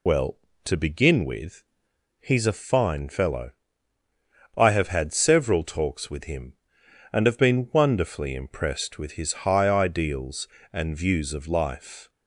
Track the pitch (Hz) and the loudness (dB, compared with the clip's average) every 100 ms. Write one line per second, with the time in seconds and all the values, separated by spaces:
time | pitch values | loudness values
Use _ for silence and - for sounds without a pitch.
0 | 90 73 65 - _ _ - 85 80 78 | 2 2 0 -6 _ _ -4 -2 -2 4
1 | 143 156 69 55 80 - _ _ _ _ | 4 6 0 -6 -10 -16 _ _ _ _
2 | _ _ - 127 110 - - 131 107 76 | _ _ -2 0 0 -4 -2 0 2 -2
3 | 73 - 90 64 60 _ _ _ _ _ | -6 -2 -2 -2 -10 _ _ _ _ _
4 | _ _ _ _ _ - 113 104 92 90 | _ _ _ _ _ 4 4 4 0 0
5 | 76 - - 160 120 87 78 - 76 - | -2 0 4 4 4 0 0 -2 -4 -4
6 | - 73 - 69 62 _ _ _ _ - | -10 -10 -8 -10 -10 _ _ _ _ -20
7 | - 110 113 117 131 123 123 156 143 107 | -4 2 2 4 4 4 2 2 4 2
8 | 80 - 71 65 65 - 78 65 - - | -2 -4 -6 -6 -10 -4 -4 -4 -8 -10
9 | 76 - 80 - 95 95 98 101 92 85 | -10 -8 -8 -4 0 2 4 2 2 0
10 | 78 69 65 - - - - - 80 78 | -2 -4 -8 -10 -14 -18 -10 -6 -4 -2
11 | 90 87 71 73 78 85 73 64 - - | 0 0 -2 -8 -2 0 0 -6 -14 -20
12 | - _ | -20 _